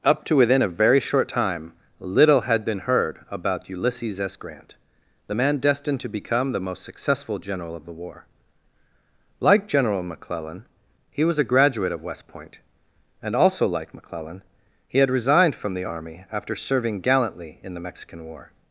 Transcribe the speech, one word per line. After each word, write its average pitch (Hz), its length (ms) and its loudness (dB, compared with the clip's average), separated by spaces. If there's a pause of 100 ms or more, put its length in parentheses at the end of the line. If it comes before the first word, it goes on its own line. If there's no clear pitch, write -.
Up 147 220 2
to 160 100 2
within 127 280 6
a 104 40 2
very 107 320 4
short 135 300 0
time 87 440 -4 (260)
little 123 420 6
had 113 240 0
been 107 240 -4
heard 95 300 0 (100)
about 92 400 -4
Ulysses 98 500 -4
S. 98 160 -4
Grant, - 380 -14 (540)
the 104 80 -4
man 135 240 0
destined 139 420 0
to 123 100 -6
become 120 440 -2
the 98 80 0
most 92 240 -6
successful 110 540 -4
general 87 360 -6
of 78 100 -12
the 85 80 -12
war. 85 320 -12 (1160)
Like 196 260 4
General 107 380 0
McClellan, 85 600 -8 (440)
he 151 140 0
was 165 120 0
a 147 60 2
graduate 120 480 2
of 82 140 -6
West 85 240 -10
Point; 80 320 -18 (600)
and 110 140 -4
also 143 320 4
like 82 260 -4
McClellan, 82 520 -12 (420)
he 131 120 0
had 135 120 4
resigned 135 460 4
from 95 180 -4
the 92 80 -4
army 82 480 -8
after 107 240 -6
serving 113 460 -2
gallantly 101 640 0
in 92 100 -10
the 87 80 -8
Mexican 87 420 -12
war. 80 280 -14 (200)